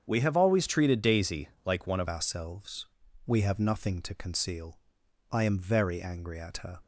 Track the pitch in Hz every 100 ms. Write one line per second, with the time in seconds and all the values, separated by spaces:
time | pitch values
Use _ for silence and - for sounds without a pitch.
0 | - 113 151 160 190 190 - - 147 120
1 | 113 110 95 80 73 _ - 92 - 92
2 | 87 82 - 87 85 92 - - - _
3 | - - - 117 101 95 107 107 104 90
4 | - - 92 82 - 85 82 - _ _
5 | _ _ _ 120 110 101 90 110 95 87
6 | 90 87 85 82 85 - 90 90